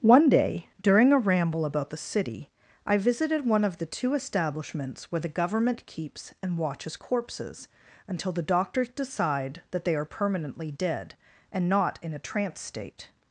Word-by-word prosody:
One 255 +6 +10
day, 175 - +3
during 210 +7 +8
a 280 - +8
ramble 170 - +2
about 145 -1 -2
the 155 - -8
city, 150 - -3 0.4
I 205 - +4
visited 265 +7 +1
one 215 -2 +4
of 180 -4 -3
the 165 - -3
two 250 - -2
establishments 155 - -3
where 170 - 0
the 170 - -3
Government 220 +9 0
keeps 160 -2 -10
and 180 -2 -2
watches 155 0 -4
corpses 240 -1 -5 0.4
until 185 -1 -3
the 170 -1 -3
doctors 190 +9 +1
decide 165 - -2
that 180 -2 -3
they 170 -3 +2
are 150 - -1
permanently 160 -3 -3
dead, 160 +3 -3 0.4
and 185 -3 -1
not 195 +2 +2
in 165 -1 -6
a 150 - -7
trance 200 +1 -4
state. - - -10
180 Hz, 165 wpm, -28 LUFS, 160-220 Hz, 0.4 s, One